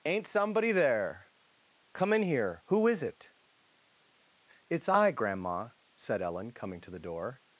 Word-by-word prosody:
"Ain't 185 +8 0
somebody 215 +2 +2
there? 185 -4 +1 0.6
Come 185 +3 0
in 220 0 +5
here 170 -7 -1
who 215 +4 +4
is 235 -1 +3
it?" 460 - -8 1.3
"It's 170 +3 -2
I, 205 +1 +6
Grandma," 95 - -4 0.2
said - - -3
Ellen, 90 +7 -6
coming 95 -6 -10
to 90 - -17
the 90 - -11
door. 85 -2 -9
175 Hz, 140 wpm, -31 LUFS, -, 1.3 s, I